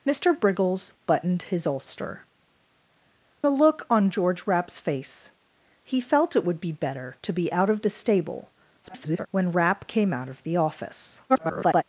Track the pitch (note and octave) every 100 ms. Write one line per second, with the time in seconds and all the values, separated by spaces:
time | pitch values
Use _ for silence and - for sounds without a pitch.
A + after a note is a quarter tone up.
0 | C#4 C#4+ F4+ D#4+ G3+ F#3+ F#3 F#3 - _
1 | - D#3 F3 F3+ - F3 D#3+ C3+ - -
2 | E2 - - _ _ _ _ _ _ _
3 | _ _ _ _ C#4+ C#4 D#4 D#4 - A3+
4 | G3 G3 F3+ F3+ - F3 F3+ - - C#3
5 | - - - _ _ _ _ _ - B3+
6 | B3 D4 E4 A#3 F3 E3 E3+ D#3 C#3+ C3+
7 | B2+ - - F3+ E3+ F3 G3 G#3+ G#3+ -
8 | - G3 D3+ - - _ _ _ - -
9 | D3 D#3+ - F#3+ F#3 F3 E3+ G3 - A3+
10 | G3+ B2+ C3 C3 D#3 E3+ D#3 - - -
11 | - - _ C4 - - - -